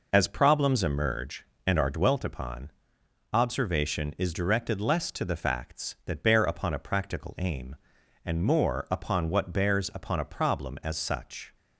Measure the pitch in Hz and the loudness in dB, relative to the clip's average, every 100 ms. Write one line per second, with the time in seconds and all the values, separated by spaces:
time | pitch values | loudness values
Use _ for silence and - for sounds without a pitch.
0 | _ 101 95 - 143 151 139 127 87 71 | _ 4 4 4 4 6 4 4 2 2
1 | 71 57 65 - - _ - 85 69 73 | 0 -2 -6 -12 -16 _ 2 2 2 2
2 | 98 139 87 - 64 60 67 _ _ _ | 2 2 -2 -4 -8 -6 -12 _ _ _
3 | _ _ _ 113 123 - 107 80 73 - | _ _ _ 2 2 0 0 2 2 0
4 | 73 - 90 80 87 113 - 101 107 165 | -4 -2 -2 0 0 0 0 -2 0 0
5 | - - 90 85 - 62 62 - - - | -2 -6 -4 -2 -2 -2 -6 -12 -12 -10
6 | - 76 113 113 85 - 95 71 - 98 | -8 -2 4 4 2 0 -2 -4 -2 -4
7 | - 80 - - 92 69 64 67 _ _ | -2 -8 -8 -4 -4 -4 -8 -14 _ _
8 | _ _ 87 82 101 160 90 65 - - | _ _ -4 0 2 2 2 0 -4 -6
9 | - 95 82 95 - 92 101 98 92 - | -2 -2 2 0 0 -2 0 0 -2 -10
10 | - 87 71 - 156 85 69 67 80 78 | -4 -4 -4 -2 -2 0 -4 -6 -6 -6
11 | - 65 - - - _ _ | -4 -6 -6 -16 -16 _ _